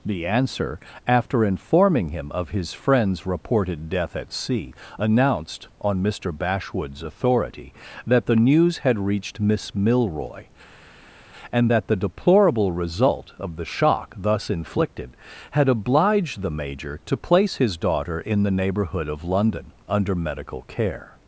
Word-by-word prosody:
The 95 -5 -4
answer 125 +6 -1 0.3
after 120 -1 +3
informing 145 - +3
him 75 0 -8
of 90 -2 -4
his 90 -6 -4
friend's 100 -10 +1
reported 90 -3 -2
death - - -3
at - - -8
sea - - -3 0.2
announced 110 - +1
(on 100 -3 -1
Mister 100 -2 -2
Bashwood's 80 -4 -4
authority) 125 +10 -1 0.4
that 125 0 +4
the 120 - +3
news 155 +9 +5
had 125 -4 +2
reached 100 +1 -3
Miss 105 -1 0
Milroy, 105 -5 0 1.0
and 120 -1 +3
that 110 -5 +3
the 110 - +2
deplorable 110 - +4
result 85 -1 0
of 90 -4 -8
the 85 - -6
shock - - +1
thus 105 +2 -1
inflicted 80 -8 -3 0.4
had 145 -2 +4
obliged 145 - +2
the 95 - -2
major 75 0 -7
to - - 0
place 185 +3 +3
his 110 -11 0
daughter 80 -1 -1
in 105 +1 0
the 100 - +1
neighborhood 95 -4 -1
of 75 +2 -7
London, 100 +5 -1
under 100 -1 0
medical 85 -3 -6
care. - - -5
100 Hz, 140 wpm, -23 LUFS, 85-120 Hz, 1.0 s, news